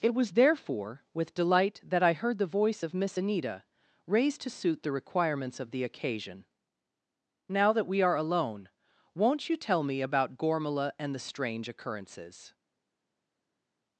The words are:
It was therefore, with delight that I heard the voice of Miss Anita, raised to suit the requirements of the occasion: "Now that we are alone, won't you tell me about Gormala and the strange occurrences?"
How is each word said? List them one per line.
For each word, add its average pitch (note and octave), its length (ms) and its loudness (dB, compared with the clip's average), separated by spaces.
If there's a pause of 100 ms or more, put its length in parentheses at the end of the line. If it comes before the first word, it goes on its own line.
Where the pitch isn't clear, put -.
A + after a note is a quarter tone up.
It A3+ 140 2
was A#3 160 0
therefore, D3+ 720 2 (100)
with D#3+ 220 -4
delight F3+ 480 2
that E3+ 180 0
I E3+ 120 6
heard A3 260 -2
the F#3+ 180 -2
voice G#3+ 260 2
of E3 140 -4
Miss F#3+ 240 -2
Anita, F3 480 -2 (420)
raised B3 360 0
to B3+ 80 -8
suit E3 320 -2
the D3 100 -4
requirements C#3 680 -2
of A#2+ 120 -8
the B2+ 140 -4
occasion: G#2+ 600 -6 (1040)
"Now G3+ 240 4
that A3 140 2
we F#3+ 160 2
are F3+ 140 4
alone, D3 520 -2 (460)
won't B3 340 0
you E4 80 0
tell F#3 260 0
me C3+ 200 -2
about C3+ 340 0
Gormala D3 600 -2
and C#3+ 160 -4
the C3 120 -8
strange A2+ 400 -4
occurrences?" G2+ 840 -12 (1500)